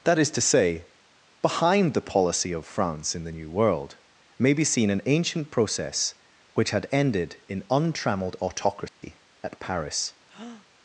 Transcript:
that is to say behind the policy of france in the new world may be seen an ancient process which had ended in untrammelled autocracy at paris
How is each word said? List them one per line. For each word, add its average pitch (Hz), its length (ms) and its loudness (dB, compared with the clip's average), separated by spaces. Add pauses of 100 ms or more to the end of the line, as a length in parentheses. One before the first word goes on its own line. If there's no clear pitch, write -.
that 165 160 4
is 151 120 4
to 120 100 -2
say 87 460 2 (560)
behind 170 500 4
the - 160 -2
policy 90 440 2
of 80 120 -4
france 80 480 -4
in 85 100 -6
the 82 80 -8
new 80 220 -10
world 87 460 0 (420)
may 131 140 4
be 151 100 2
seen 113 280 2
an 98 160 -2
ancient 156 440 0
process - 640 -2 (380)
which - 180 0
had 101 220 -2
ended 120 560 0
in 95 200 -6
untrammelled 127 680 -2
autocracy - 840 -4 (240)
at - 160 -10
paris - 540 -6 (720)